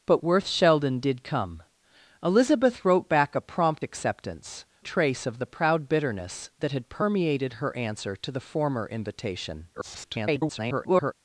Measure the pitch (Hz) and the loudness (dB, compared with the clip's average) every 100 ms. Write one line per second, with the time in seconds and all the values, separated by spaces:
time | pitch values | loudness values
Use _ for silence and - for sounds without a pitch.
0 | - 156 160 185 - - 175 156 143 127 | 4 2 4 2 0 4 6 6 2 0
1 | 139 131 - 139 92 82 - _ _ _ | 0 -2 -2 -2 -2 -8 -18 _ _ _
2 | - _ 170 202 262 285 254 240 190 185 | -20 _ 2 4 6 4 4 2 4 4
3 | - 151 143 135 - - 165 156 135 - | 4 2 4 0 -4 0 2 2 -8 -4
4 | 120 - - 82 - - - _ - - | -4 -2 -8 -10 -14 -18 -18 _ -6 0
5 | 151 127 127 113 123 - 160 165 139 156 | 0 0 -6 -6 -10 0 2 2 2 0
6 | 147 98 90 - - _ 147 135 - - | 0 -4 -8 -12 -16 _ -4 -4 -8 -2
7 | 208 202 165 139 131 113 139 123 117 107 | 0 2 2 0 -2 -4 -6 -4 -6 -4
8 | 104 98 - 131 - 160 147 127 101 113 | -8 -8 -8 -8 -6 -2 -2 -2 -4 -6
9 | 104 - 107 92 - 80 85 - - - | -8 -6 -8 -6 -8 -10 -12 -14 -14 -14
10 | - 117 107 143 151 - 117 131 - 180 | -10 -6 -2 -2 -2 -4 -4 -4 2 2
11 | 139 - | 2 -6